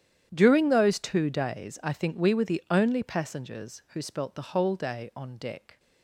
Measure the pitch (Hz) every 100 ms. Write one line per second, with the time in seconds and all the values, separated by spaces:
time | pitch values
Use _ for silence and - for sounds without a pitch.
0 | _ _ _ 165 214 285 302 247 208 190
1 | - 185 151 139 127 107 98 - 160 147
2 | 165 175 180 220 226 165 _ 180 226 254
3 | - 175 143 147 123 113 110 - _ 160
4 | 143 - 135 - 143 185 185 190 135 120
5 | 117 - 131 123 117 98 _ _ _ _